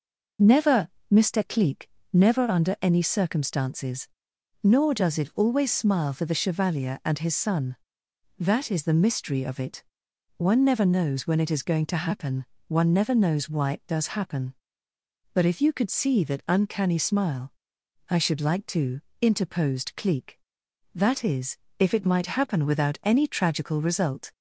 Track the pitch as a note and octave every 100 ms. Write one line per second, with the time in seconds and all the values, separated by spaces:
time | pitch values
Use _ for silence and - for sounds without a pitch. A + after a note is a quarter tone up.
0 | _ _ _ - G3+ C4+ D4+ B3 D#3+ _
1 | _ G3+ A3 - - - E3+ - - -
2 | _ F3 G3+ A#3+ A#3+ F3+ E3 - F#3 F3
3 | E3+ - F3+ D#3 C#3 D3 C3 - C3 B2+
4 | - _ _ _ _ _ G3 B3+ D4+ B3+
5 | F3+ D#3 D3 - A3 C4 C4+ - G#3 F#3
6 | D3 C3+ E3 E3 G3 F3 F#3+ D3+ C3 C3+
7 | - D3+ E3 - G#3+ F3+ B2+ B2+ _ _
8 | _ _ _ _ F3 A#3 - F3+ E3 D#3+
9 | G#3+ - - C3+ C3 C3+ C3 - _ _
10 | _ _ _ - F3 A#3+ C4+ A#3 F#3+ F#3
11 | D#3+ C3+ - D#3+ D#3+ D3+ - D#3 D#3 E3
12 | F3 - C#3+ C3 C3 - _ D#3+ E3+ F3+
13 | G#3 B3 F#3 D3+ C#3 D3+ C#3 C#3+ - D#3+
14 | - G#3 F#3+ C3+ C3 - _ _ _ _
15 | _ _ _ F#3 E3+ F3 D4+ - A#3 -
16 | C#4 B3 C#3+ C#3 - F#3 G#3 - F#3+ E3+
17 | - G3+ F#3+ C3 C3 _ _ _ _ _
18 | _ F3 - C#3+ D3 F3+ - E3+ C3 C3
19 | _ _ A#3 G#3+ F#3 F3+ D3 C3 - -
20 | G3+ C#3 - _ _ _ _ _ _ E3+
21 | G3+ C4+ A3+ C3 B2+ - _ _ F3+ A3
22 | F3+ F3+ F3 B3+ C#4 F3 C#3+ D3 D3 D3
23 | G#3 A#3+ D4+ - F3 D#3 - D#3 D#3+ E3+
24 | D#3+ C3+ - _